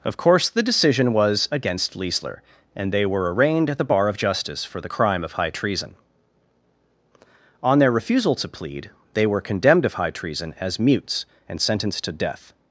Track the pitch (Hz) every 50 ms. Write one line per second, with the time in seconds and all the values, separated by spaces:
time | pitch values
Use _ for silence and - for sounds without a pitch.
0 | _ 117 104 - - 165 180 175 - - _ 233 226 247 220 - - 156 123 123
1 | 131 123 113 107 104 104 104 101 - - 147 143 - 98 90 90 - - - 90
2 | 92 92 87 - 78 64 50 - _ _ _ _ _ _ _ - 98 98 92 101
3 | 104 98 98 98 92 87 87 107 135 151 160 165 160 147 143 - 147 123 110 98
4 | 101 104 101 - - 101 95 - - - 73 - - - - 90 - 87 - -
5 | 117 104 95 87 82 78 - - 87 82 - - - 104 98 85 - - - _
6 | _ _ _ _ _ _ _ _ _ _ _ _ _ _ _ _ _ _ _ _
7 | _ _ _ _ - _ _ _ _ _ _ _ - 123 139 143 139 127 120 113
8 | - - 233 262 220 180 131 - - - - - 92 73 71 69 - - _ _
9 | _ _ _ 107 110 107 101 98 - - 107 95 90 135 160 180 135 117 - -
10 | 90 82 - - - 85 76 - 85 80 73 - 92 92 92 - 110 139 135 92
11 | - - - - - _ _ _ _ - - - - - 107 98 - 104 - -
12 | - 98 80 82 92 78 - - - - _ _ _ _